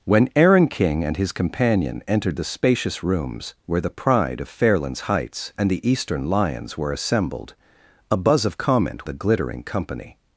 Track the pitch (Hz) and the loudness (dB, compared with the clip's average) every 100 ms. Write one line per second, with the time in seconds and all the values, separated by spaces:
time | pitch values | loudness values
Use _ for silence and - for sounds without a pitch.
0 | - 107 127 147 175 190 165 - 90 76 | 4 4 4 6 6 8 4 2 0 2
1 | 78 80 95 - 90 - 123 101 69 58 | -2 -2 -2 -2 -4 0 2 2 0 -6
2 | - 107 101 76 80 - 127 123 95 - | -2 -2 0 -4 -8 0 0 2 -2 -4
3 | 87 92 67 57 - _ - 85 85 - | -2 -2 -2 -8 -14 _ -4 -2 -2 -4
4 | - 123 67 64 69 - 117 92 69 65 | 2 2 2 -4 -10 0 2 2 0 -6
5 | - 98 60 - - - 98 92 117 127 | -2 -2 -4 -10 -12 -2 0 0 0 -2
6 | - 71 71 98 90 60 58 - 73 71 | -2 -4 -2 0 0 -4 -10 -6 -4 -4
7 | - 113 78 62 55 _ _ _ _ _ | -2 0 -2 -6 -14 _ _ _ _ _
8 | _ 98 95 151 104 - - 127 80 - | _ 0 4 2 2 -2 0 0 0 -4
9 | - 69 98 110 64 64 - 101 82 65 | -10 -4 0 0 0 -6 -6 -6 -6 -10
10 | 60 _ _ | -12 _ _